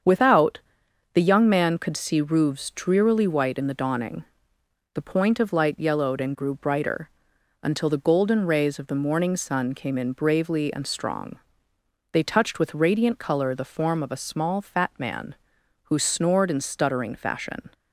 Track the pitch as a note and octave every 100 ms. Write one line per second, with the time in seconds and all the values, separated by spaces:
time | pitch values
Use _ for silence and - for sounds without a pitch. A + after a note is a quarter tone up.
0 | - F#3 C4 F#3+ D3+ - _ _ _ _
1 | _ F3 F3 G3 A3+ F#3+ E3+ E3+ - D#3
2 | - D#3 D3 D#3+ D3+ C3+ - - - F#3+
3 | A3 A3 G3+ D3+ C3 C3 C#3 C3+ C3 B2
4 | A2+ E3 - _ _ _ _ _ _ -
5 | - F#3+ G3+ A3+ G#3+ E3+ D#3 D3 D#3 D3+
6 | C#3 C3+ C3+ C#3 C#3 C3+ D3 C#3+ - -
7 | - _ _ _ _ _ - D3 D#3+ D3
8 | E3 E3+ G3+ A3 F3+ D3+ D3 C#3+ C#3 C#3+
9 | C#3+ D#3 F3+ F3+ - C3+ B2+ C3 C#3 C3
10 | B2 C3 D3+ D#3+ E3 D#3+ D3 - C3+ -
11 | - A1 G1+ - _ _ _ _ _ _
12 | _ E3 D3+ G#3+ A3+ - D#3+ D3+ E3 G#3+
13 | A#3 A3+ - C#3+ C3 C3 C#3 - D#3+ E3
14 | C3+ C3+ - D#3 D#3+ G3 - F3+ F3+ -
15 | B2 A1+ - - _ _ _ _ _ D3+
16 | - - E3+ F#3+ F#3+ C#3 - - C#3+ B2+
17 | A2+ - - - - - - _ _